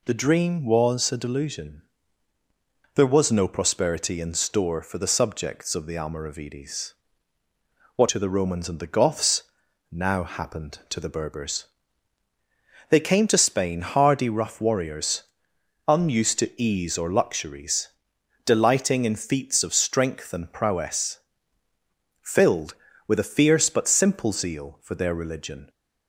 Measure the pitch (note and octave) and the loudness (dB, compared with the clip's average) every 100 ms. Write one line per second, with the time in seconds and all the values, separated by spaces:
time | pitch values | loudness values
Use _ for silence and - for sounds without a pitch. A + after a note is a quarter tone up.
0 | - A2+ B2+ E3 F3 F3 B2 A2+ A#2+ B2 | -2 0 2 2 2 -2 2 4 4 2
1 | - B2 A#2+ C3 D3+ - D2+ D2+ _ _ | -2 -4 -4 -4 -4 -8 -12 -16 _ _
2 | _ _ _ _ _ _ _ _ _ - | _ _ _ _ _ _ _ _ _ 4
3 | C3+ D3 D3 A2 F#2 - F#2+ - F2+ E2 | 6 6 4 2 2 0 -2 0 -2 -2
4 | - F2 E2 E2 - G#2+ F2 E2 - F2 | -6 -6 -4 -4 -2 0 0 -4 -6 -6
5 | F#2+ - A#2 - E2 - - F2+ D#2 E2 | -2 0 0 0 -8 -8 -6 -6 -6 -6
6 | D#2 D#2+ D#2 D2+ D2 D2 C2+ - - _ | -6 -8 -10 -10 -12 -14 -12 -12 -12 _
7 | _ _ _ _ _ _ _ _ _ - | _ _ _ _ _ _ _ _ _ 2
8 | A#2 G#2+ F#2+ G2 F#2 F2 F2 D#2+ E2+ G#2+ | 2 2 -2 0 -2 -4 -6 -8 -4 4
9 | C#3+ D3 - - - _ _ _ _ E2+ | 2 2 -2 -2 -6 _ _ _ _ -4
10 | F#2 F#2+ E2+ - E2 E2 D2+ - _ - | -2 -2 -4 -8 -8 -10 -12 -16 _ -8
11 | E2 D#2+ D2+ D2+ C#2+ - - _ _ _ | -6 -6 -8 -8 -8 -8 -10 _ _ _
12 | _ _ _ _ _ _ _ - _ D#3 | _ _ _ _ _ _ _ -20 _ 2
13 | D#3 F#3+ A3 F#3 - - F2+ E2+ F2 C3+ | 4 2 4 4 2 0 -2 -4 -2 4
14 | C#3+ C#3 B2 G#2+ A2 - A2 G#2+ E2 D2+ | 4 4 0 -2 -4 -2 0 0 -4 -6
15 | - - _ _ _ _ _ _ - D#3 | -4 -6 _ _ _ _ _ _ 2 2
16 | E3+ A2+ A2+ - A#2 - A#2 G2 E2+ F2 | 4 2 2 0 -2 0 0 0 -2 -4
17 | E2+ F#2+ - - D#2+ C#2+ D2 - - _ | 0 0 0 -6 -8 -12 -4 -4 -4 _
18 | _ _ _ _ - A2+ A2+ C3 - B2+ | _ _ _ _ 2 4 6 4 2 0
19 | A#2 G#2+ - C3+ - - F2 - - C3+ | 0 -2 -2 -2 0 -2 0 0 0 0
20 | C3 - - F2+ E2+ - G#2+ F2+ D2 - | 0 -2 -10 -10 -10 -2 -2 0 -4 -6
21 | - - _ _ _ _ _ _ _ _ | -6 -8 _ _ _ _ _ _ _ _
22 | _ _ - - F#3 F2 D2+ - _ _ | _ _ -2 4 4 4 -4 -14 _ _
23 | - G#2 - - D3+ D#3 - A#2 - - | -2 0 0 4 4 4 2 0 0 2
24 | G3 G3 A2+ F#2+ F2+ D2+ C#2+ - - F#2 | 2 2 -4 -2 -6 -6 -12 -16 -12 -4
25 | F2 E2+ E2 D#2+ - C#2 C#2+ _ _ _ | -2 -2 -6 -8 -10 -14 -16 _ _ _